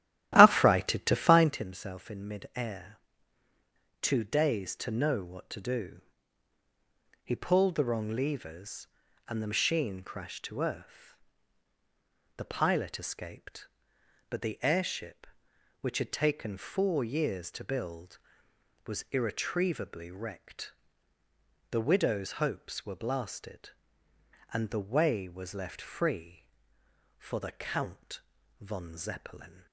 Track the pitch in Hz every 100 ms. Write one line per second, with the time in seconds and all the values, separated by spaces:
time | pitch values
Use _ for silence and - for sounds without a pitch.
0 | _ _ _ - 208 - 120 92 - 104
1 | - 123 - 165 160 - 95 92 101 92
2 | - 101 101 104 - 120 117 95 98 107
3 | _ _ _ _ _ _ _ _ _ _
4 | - 127 107 147 156 107 92 - - 113
5 | 151 120 90 90 - 110 104 127 90 90
6 | _ _ _ _ _ _ _ _ _ _
7 | _ _ - 120 - 185 190 156 123 113
8 | 107 113 143 139 - 82 101 - - _
9 | _ _ - 113 107 104 - 165 120 92
10 | 92 101 85 - - 110 160 92 - -
11 | - - _ _ _ _ _ _ _ _
12 | _ _ _ - 101 - 160 175 92 -
13 | - - 85 95 - - - _ _ _
14 | _ _ _ 113 110 - 131 180 175 -
15 | 85 - - - _ _ _ _ 131 -
16 | 127 - 151 147 107 98 - - 196 160
17 | 117 143 147 95 87 - - 135 90 85
18 | 85 - _ _ _ _ _ _ - 104
19 | - 131 117 - - 175 185 147 92 82
20 | 85 92 110 90 - - - _ _ _
21 | _ _ _ _ _ _ _ 117 117 180
22 | 151 104 95 - 151 92 - - - 92
23 | 113 135 110 - - - - - _ _
24 | _ _ _ - - 113 110 110 98 131
25 | 165 110 92 90 92 98 90 - - -
26 | 165 98 85 87 _ _ _ _ _ _
27 | _ _ - 113 90 - - 160 107 92
28 | _ - _ _ _ _ 101 101 85 82
29 | 98 95 - 78 85 90 -